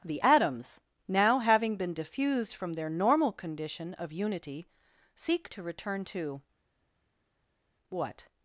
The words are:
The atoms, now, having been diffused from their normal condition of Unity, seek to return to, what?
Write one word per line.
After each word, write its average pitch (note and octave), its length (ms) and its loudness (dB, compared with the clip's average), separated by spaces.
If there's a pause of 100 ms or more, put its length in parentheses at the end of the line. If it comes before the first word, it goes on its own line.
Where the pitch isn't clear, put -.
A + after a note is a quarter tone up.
The D#3 180 -4
atoms, F3+ 600 2 (280)
now, G#3 300 4
having A3 380 4
been F3 180 -2
diffused B3 580 -2
from F3 200 -6
their D#3 160 -4
normal A3 440 4
condition D#3+ 640 -8
of D#3 180 -8
Unity, F3 520 -4 (500)
seek E4+ 340 -2
to G3 140 -12
return G3 420 -6
to, D3 360 -6 (1500)
what? D#3 360 -6 (180)